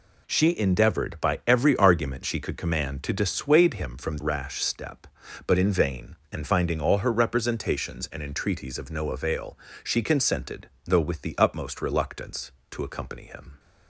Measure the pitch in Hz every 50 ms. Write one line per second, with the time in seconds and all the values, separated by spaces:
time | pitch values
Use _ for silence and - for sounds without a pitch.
0 | _ _ _ _ _ - - - 151 165 175 - 107 95 90 92 107 110 - 73
1 | 64 53 - - - 76 73 - _ - 123 117 127 151 123 - 101 95 90 80
2 | 80 69 67 65 - - - 73 - - 76 - - 82 82 78 71 67 69 67
3 | - - 110 98 104 - - - - 139 147 170 180 170 135 101 - 62 58 60
4 | - 82 78 73 67 76 76 71 67 65 - - - - - - 69 - - _
5 | - - _ _ - - - - - - 90 87 92 104 95 90 80 69 65 60
6 | 57 - - _ _ _ - 78 73 - 101 90 87 85 82 78 73 80 98 101
7 | 98 123 113 110 117 107 - 120 107 120 117 110 - 92 76 67 - - 60 62
8 | 62 - - 76 76 71 71 - - 107 90 - - 65 64 - 67 67 78 78
9 | 78 73 65 64 - 80 - - 53 52 - _ - - - - - - - 120
10 | 107 - 156 139 - - 95 65 65 - 55 52 - - _ _ _ - 92 85
11 | 78 78 82 - - 80 - - 107 104 - 80 71 67 - - 78 71 71 76
12 | 73 - - - 58 52 50 - - - - _ _ _ - - 87 78 - -
13 | 62 - - 58 52 - - - - - 71 - _ _ _ _ _